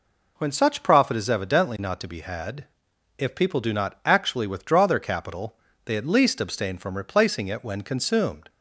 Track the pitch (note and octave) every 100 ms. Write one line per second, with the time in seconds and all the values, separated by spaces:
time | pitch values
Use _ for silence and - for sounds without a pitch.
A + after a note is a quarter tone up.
0 | _ _ _ _ D3+ C#3+ C#4+ - - D3+
1 | C3+ A#2 G2+ A2 F#2+ D3+ F#3 G#2+ G2 F2+
2 | F2+ E2+ F#2 F2 E2+ C#3+ - _ _ _
3 | _ - C3+ - F#3 C#3+ A2+ G#2+ G2 -
4 | - F#3+ - B2+ G#2 F#2+ - E3 G3 A#2+
5 | - F2+ F2 F2 A2 _ _ _ - G#2+
6 | C3 A3+ C4+ - G2+ - G2 F#2 G2+ F#2+
7 | - G#3 A3 - F#2+ A2 A#2 G2 G2+ C3
8 | - - D#3+ D#2 - _